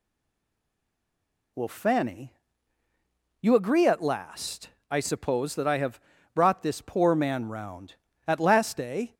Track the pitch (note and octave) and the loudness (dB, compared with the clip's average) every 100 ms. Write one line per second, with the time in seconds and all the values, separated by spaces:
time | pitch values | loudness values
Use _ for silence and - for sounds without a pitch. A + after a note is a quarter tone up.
0 | _ _ _ _ _ _ _ _ _ _ | _ _ _ _ _ _ _ _ _ _
1 | _ _ _ _ _ - A#2 - G#3 B3 | _ _ _ _ _ -6 -6 -2 0 0
2 | B2 F#2 C3 _ _ _ _ _ _ _ | -2 -8 -18 _ _ _ _ _ _ _
3 | _ _ _ _ G3+ A#3+ F#3+ D#4 E4 D#3 | _ _ _ _ 4 4 4 4 4 2
4 | D3 A#2 F2+ - - - - _ _ C#3+ | -2 -4 -8 -12 -12 -12 -18 _ _ -4
5 | - D3 - B2 D3 - C#3+ C#3+ C#3 - | -2 -4 -2 -2 -2 -4 -2 0 -2 -6
6 | _ _ _ D#3+ F3+ F3+ D#3 - - F#3+ | _ _ _ 2 2 2 -4 -6 -6 2
7 | F3 D#3+ C#3+ C3 A2 A2 G#2 F2+ F#2+ - | 4 4 0 -2 -6 -8 -10 -14 -18 -20
8 | _ _ - D#3+ E3 A3 G#3+ - B2 D3 | _ _ -4 0 4 4 2 -6 -6 -6
9 | A#3 | -6